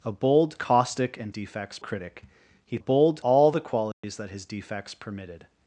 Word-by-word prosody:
A 115 - -5
bold, 140 +9 +2
caustic, 125 0 +1
and 110 -3 -10
defects 100 0 -10
critic, 90 -5 -11 0.4
he 120 - -7
bold 150 +6 +2
all 135 +5 +6
the 165 +1 -2
qualities 110 -7 -6
that 105 -2 -10
his 100 0 -13
defects 100 0 -11
permitted. 95 -5 -14
110 Hz, 160 wpm, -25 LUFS, 100-130 Hz, 0.4 s, all